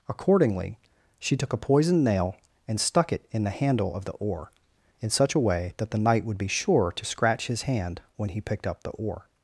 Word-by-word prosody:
Accordingly 110 - +2 0.4
she 140 - 0
took 135 -1 -4
a - - +1
poisoned 150 - +4
nail 95 -5 +1 0.3
and 110 -1 -3
stuck 170 +9 +3
it - - -6
in 110 -1 -2
the 100 - 0
handle 115 -4 0
of 100 -2 -8
the - - -7
oar 100 -3 -6 0.5
in 110 - -4
such 140 +5 +4
a - - +4
way 90 -4 0
that 110 -1 -5
the 110 - -2
knight 110 -1 +3
would 110 -3 -5
be 100 - -3
sure 95 - +3
to - - -7
scratch 115 +1 +1
his 120 -2 -3
hand 100 -10 -3 0.2
when 105 -1 -4
he 110 - -6
picked 105 0 -6
up - - -5
the - - -8
oar. - - -8
110 Hz, 225 wpm, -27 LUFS, 100-130 Hz, 0.5 s, poisoned